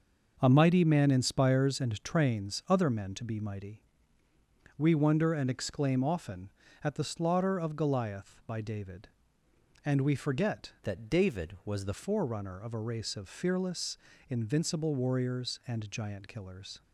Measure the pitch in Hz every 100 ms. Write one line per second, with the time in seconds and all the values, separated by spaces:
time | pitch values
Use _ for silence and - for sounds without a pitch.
0 | _ _ _ _ 131 139 170 180 165 147
1 | 143 131 120 - 131 131 135 131 123 104
2 | - 170 139 110 101 - - 185 165 110
3 | 95 95 113 110 107 98 101 107 _ _
4 | _ _ _ _ _ _ - - 156 160
5 | 151 156 160 160 131 127 - - 139 131
6 | 131 175 - 90 98 _ _ - 151 -
7 | - - 165 180 190 190 165 151 151 135
8 | 113 98 - - - 113 113 107 95 90
9 | - _ _ _ _ _ _ _ 151 139
10 | 139 139 151 131 208 123 - _ - 95
11 | 110 165 196 107 78 92 - 104 98 101
12 | - 214 139 110 98 92 113 113 113 113
13 | 101 107 95 - 180 185 185 170 - -
14 | - - _ 120 107 147 165 170 156 139
15 | 127 127 127 127 123 - - 117 107 -
16 | 104 101 101 113 95 92 101 - _